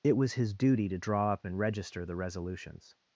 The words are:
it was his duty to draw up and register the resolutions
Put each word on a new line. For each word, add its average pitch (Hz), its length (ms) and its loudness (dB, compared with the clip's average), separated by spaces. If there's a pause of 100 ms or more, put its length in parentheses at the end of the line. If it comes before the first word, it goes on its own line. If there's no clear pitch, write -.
it 143 140 6
was 131 160 2
his 110 220 0
duty 113 340 4
to 92 80 -2
draw 104 340 2
up 101 140 -2
and 92 140 -4
register 101 480 -2
the 87 80 -6
resolutions 90 800 -8 (200)